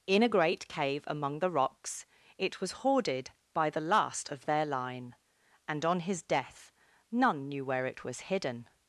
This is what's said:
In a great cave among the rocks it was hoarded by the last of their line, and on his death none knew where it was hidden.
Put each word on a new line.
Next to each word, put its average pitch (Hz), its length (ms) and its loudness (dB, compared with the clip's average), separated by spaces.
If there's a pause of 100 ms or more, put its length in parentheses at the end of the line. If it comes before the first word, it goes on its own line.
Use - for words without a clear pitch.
In 196 160 6
a 247 60 4
great 185 420 2
cave 143 380 -2
among 147 320 -2
the 185 120 0
rocks - 540 -2 (320)
it - 240 -4
was 185 100 -4
hoarded 208 600 0 (200)
by 156 180 2
the 160 120 -2
last 160 500 0
of 147 140 -10
their 151 200 2
line, 127 500 -6 (520)
and 151 160 -4
on 175 160 2
his 175 220 -4
death - 500 -4 (400)
none 196 380 2
knew 139 160 -4
where 131 200 0
it - 200 -6
was 127 160 -8
hidden. 127 480 -4 (180)